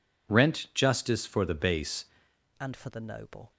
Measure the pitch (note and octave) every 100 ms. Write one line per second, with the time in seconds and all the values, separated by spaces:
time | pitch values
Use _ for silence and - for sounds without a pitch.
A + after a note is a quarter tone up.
0 | _ _ _ G#2 D3+ D3+ - - C3+ B2
1 | - A2 - G#2+ F2 D#2 F2+ E2 D2 -
2 | - _ _ _ _ _ C3+ B2 - A2+
3 | A2 G#2+ G#2+ G#2 A2